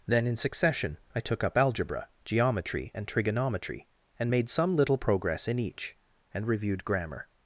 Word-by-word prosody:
Then 120 0 +3
in 120 - 0
succession 115 - +2 0.2
I - - -1
took - - -2
up - - 0
algebra, 130 -2 +2 0.2
geometry, 115 -4 +1
and 105 -1 -7
trigonometry 115 +3 -1 0.3
and 115 +1 0
made 120 -1 +2
some 170 +4 +3
little 140 -2 +5
progress 100 -8 0
in 120 +1 0
each, 115 -6 -5 0.4
and 100 +4 -4
reviewed 105 -4 -1
grammar. 90 -7 -3
115 Hz, 160 wpm, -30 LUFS, 105-125 Hz, 0.4 s, little